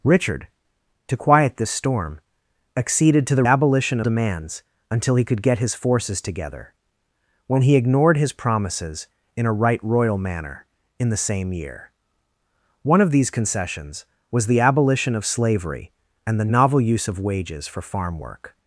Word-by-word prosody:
Richard, - - +2 0.6
to 130 - -2
quiet 150 +1 +4
this 110 -2 -3
storm, 90 - -3 0.5
acceded 150 +3 +3
to 140 - +1
the 130 - +3
abolition 135 -2 +3
demands 110 -8 -3 0.3
until 115 +3 0
he 125 - +3
could 115 -3 -3
get 125 +1 +2
his 125 -4 -2
forces 115 -7 -2
together, - - -10 0.7
when 130 0 +2
he 140 +2 +6
ignored 135 +6 +4
his 145 -2 0
promises 90 -8 -4 0.3
in 120 -1 -1
a 110 - +1
right 115 +2 +1
royal 110 -2 0
manner 80 -7 -9 0.3
in 120 -2 0
the 110 - -2
same 95 -3 -2
year. 75 -7 -11 0.9
One 165 +8 +5
of 195 - +3
these 140 -4 +2
concessions 90 -9 -5 0.2
was 120 -2 0
the 120 +1 +3
abolition 135 -2 +3
of 105 -2 -5
slavery 105 -10 -2 0.4
and 110 -1 -1
the 110 - -1
novel 135 +5 +4
use 115 -3 0
of 100 -3 -6
wages 95 -6 -6
for - - -10
farm 90 -5 -7
work. 75 - -16
115 Hz, 160 wpm, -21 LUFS, 95-130 Hz, 0.9 s, he